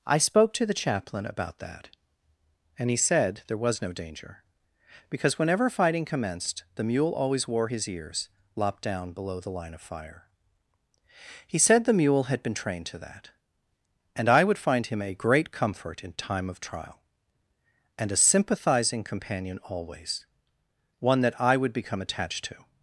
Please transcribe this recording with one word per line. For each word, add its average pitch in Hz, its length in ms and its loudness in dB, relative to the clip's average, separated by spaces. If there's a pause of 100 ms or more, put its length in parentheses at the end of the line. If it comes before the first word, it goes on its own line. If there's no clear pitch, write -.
I 147 120 4
spoke 214 360 4
to 240 120 0
the 208 80 -2
chaplain 104 540 -2
about - 320 -8
that, - 320 -14 (840)
and 120 120 0
he 123 60 2
said 117 520 2
there 113 100 -4
was 113 260 0
no 90 100 -6
danger, 82 500 -12 (680)
because - 260 -2
whenever 185 320 2
fighting 165 360 0
commenced 101 580 -6 (100)
the - 100 -4
mule 131 300 0
always 135 340 -2
wore 113 200 0
his 110 240 -4
ears 82 400 -8 (260)
lopped 101 280 -2
down 92 300 -4
below 95 280 -8
the 98 100 -8
line 85 240 -10
of 80 60 -16
fire. 80 480 -14 (1200)
He 165 100 -2
said 226 260 6
the 220 160 4
mule 139 240 6
had 127 200 -2
been 110 100 -2
trained 87 320 -6
to 87 120 -10
that, - 320 -16 (840)
and 113 140 2
I 143 160 8
would 202 140 0
find 123 280 2
him 104 160 -4
a 98 120 -6
great 127 360 2
comfort 92 540 -4
in 87 80 -12
time 92 360 -4
of 87 120 -10
trial, - 420 -12 (920)
and 101 160 -2
a 95 40 0
sympathizing 131 840 2
companion 95 600 -6
always, 82 640 -10 (760)
one 127 220 4
that 120 180 2
I 127 160 6
would 131 160 0
become 107 280 -4
attached - 440 -6
to. - 240 -16 (140)